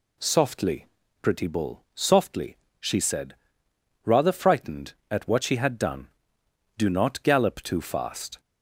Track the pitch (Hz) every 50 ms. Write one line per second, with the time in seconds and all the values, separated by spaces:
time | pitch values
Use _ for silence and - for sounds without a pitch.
0 | _ _ _ _ - - - 165 147 123 - - - 92 73 - - _ _ _
1 | _ _ _ _ - - 90 - 92 85 78 87 76 65 60 - _ _ _ -
2 | - - 185 196 - - - 92 71 - - _ _ _ _ _ - - - 98
3 | 85 - - 76 69 69 - _ _ _ _ _ _ _ _ _ _ _ _ _
4 | _ 110 113 131 147 185 180 - - 190 170 123 - - 76 71 71 - - _
5 | _ _ 107 101 - - 110 127 - - 135 117 127 139 120 110 110 82 67 67
6 | 65 - _ _ _ _ _ _ _ _ _ _ _ _ _ - 107 98 90 90
7 | 104 139 - - _ 151 143 135 120 95 - - - - 95 85 76 - - 69
8 | 62 58 - - - - - _ _ _ _ _